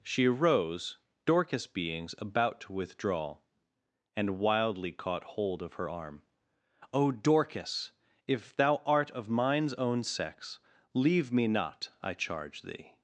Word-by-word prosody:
She 130 - +2
arose, 125 - +3 0.3
Dorcas 160 -6 +3
beings 85 -2 -4
about 115 +3 0
to 100 - -13
withdraw; 80 -5 -3 0.8
and 100 -3 -1
wildly 110 -4 +2
caught 90 +2 -5
hold 95 -4 -3
of 85 - -9
her - - -5
arm: 75 -4 -10 0.7
O 140 +1 +4
Dorcas! 150 +6 +1 0.4
If 130 -6 -2
thou 145 +1 +4
art 145 0 +4
of 115 -3 -9
mines 135 +4 +2
own 120 -2 0
sex, - - -5 0.3
leave 150 +1 +3
me 120 -2 +4
not, 110 -1 -1
I - - -4
charge - - -5
thee! - - -13
115 Hz, 135 wpm, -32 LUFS, 95-140 Hz, 0.8 s, O